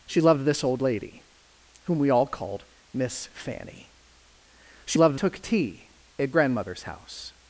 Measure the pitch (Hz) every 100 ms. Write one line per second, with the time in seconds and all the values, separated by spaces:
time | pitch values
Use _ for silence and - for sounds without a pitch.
0 | - 175 160 151 139 143 139 127 131 107
1 | - - - _ _ _ _ - - 160
2 | 143 123 135 - 92 101 - - _ 127
3 | 127 - - - - - - - - -
4 | _ - - - _ - - - - 156
5 | 160 135 190 - - 226 120 - - -
6 | _ - 139 160 139 120 95 90 - 78
7 | - - - _